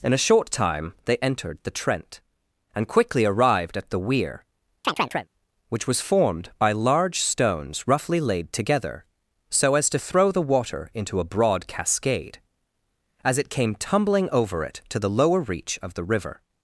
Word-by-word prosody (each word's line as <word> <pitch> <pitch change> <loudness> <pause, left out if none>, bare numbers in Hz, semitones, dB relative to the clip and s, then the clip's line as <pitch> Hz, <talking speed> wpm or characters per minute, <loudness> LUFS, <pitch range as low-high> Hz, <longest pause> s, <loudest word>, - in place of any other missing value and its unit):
In - - +2
a 130 0 +3
short 225 0 +5
time 80 0 -2
they 120 0 +2
entered 130 0 -3
the - - -8
Trent, - - -4 0.5
and 105 +2 -2
quickly 195 - +3
arrived 100 -5 +3
at - - -9
the 95 - -1
weir, 125 +6 -2 1.2
which - - -4
was 130 - +2
formed 105 - +1
by 110 - +4
large 135 - +2
stones 80 - 0
roughly 150 +6 +2
laid 95 - -3
together, - - -2 0.5
so 140 0 +5
as 150 -1 +4
to 150 - 0
throw 190 +5 +3
the 185 -1 0
water 135 -7 -1
into 100 -3 -4
a 90 - -2
broad 110 +7 +1
cascade, - - -1 0.8
as 130 0 +2
it 145 - -2
came 115 -6 0
tumbling 200 - +1
over 110 - 0
it - - -10
to - - -2
the 100 -2 -1
lower 160 - +4
reach 90 - -5
of 90 -2 -11
the 85 - -6
river. 110 -1 -3
120 Hz, 165 wpm, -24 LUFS, 100-150 Hz, 1.2 s, short